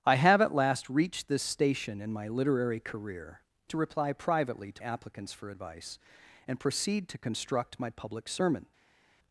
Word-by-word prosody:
I - - +7
have 185 +9 +9
at 220 - +4
last 135 -1 +2
reached 155 +7 +1
this 140 -2 0
station 135 -7 0
in 110 +1 -6
my 105 -1 -6
literary 125 -1 +1
career. 105 -7 -10 0.3
to 160 - -5
reply 150 -2 0
privately 130 - -1
to - - -17
applicants 105 -5 -8
for 105 +2 -12
advice, 85 -4 -11 0.5
and 130 0 -5
proceed 180 +7 0
to 150 -3 -10
construct 120 +1 -3
my 120 -2 -4
public 110 0 -11
sermon. 185 -1 0
130 Hz, 160 wpm, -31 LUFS, 110-150 Hz, 0.5 s, have